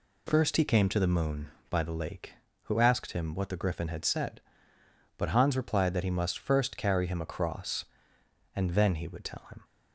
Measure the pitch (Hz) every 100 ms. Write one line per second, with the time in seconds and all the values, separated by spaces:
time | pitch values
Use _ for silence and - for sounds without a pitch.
0 | _ _ - 156 156 - 147 110 98 104
1 | 92 87 78 73 73 - _ 85 82 80
2 | 80 - - - _ _ - 113 120 127
3 | - 87 80 82 98 87 95 - 82 82
4 | - 160 139 110 _ _ _ _ _ _
5 | _ - 85 110 139 131 - 104 92 90
6 | 92 90 87 - - 139 131 - 104 92
7 | 90 87 82 - 85 80 - - - _
8 | _ _ _ _ _ - 92 87 104 80
9 | 85 78 - - - - - _ _